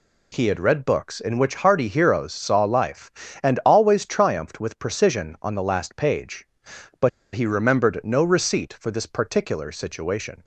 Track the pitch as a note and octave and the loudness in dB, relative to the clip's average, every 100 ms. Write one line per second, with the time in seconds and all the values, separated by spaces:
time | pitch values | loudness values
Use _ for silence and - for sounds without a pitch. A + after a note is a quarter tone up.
0 | _ _ _ - A2+ F2+ G2 D3+ C3 F2 | _ _ _ -2 -2 0 0 0 0 -2
1 | - - A2+ A#2+ C3 - F#3+ G3 A2+ C3 | -2 -8 -4 0 0 2 2 2 0 2
2 | E3 G#2 C#2+ - - G#2 G#2 B2 F2 - | 2 2 -2 -10 0 2 2 0 -2 -6
3 | - - - - C#3 B2+ - F#3 G#3+ G#3 | -20 -20 -20 -4 0 2 6 6 6 2
4 | - - G3 F#2 E2 - A2 - A#2+ - | 0 2 2 2 -6 -8 -8 -6 -8 2
5 | G3+ A2+ D#2 D#2 G#2 G2+ F#2+ F#2 - - | 2 2 -6 -6 -4 -2 0 -2 -4 -2
6 | D3+ F2 - - - _ - - - _ | 0 0 -6 -18 -18 _ -20 -20 -20 _
7 | B2+ _ _ G#2 A2+ G#2 A2+ C3+ A2+ F#2 | 0 _ _ -4 0 2 2 4 2 0
8 | G#2 B2+ E3+ F3+ - G3+ - - A2+ G#2+ | -2 0 2 2 0 -4 -4 -8 -6 -6
9 | - - A2+ G#3 G#3 E2+ D2 - F2+ - | -6 -6 -2 -2 -2 -6 -6 -8 -10 -6
10 | E2 G#2 - - | -4 -4 -6 -14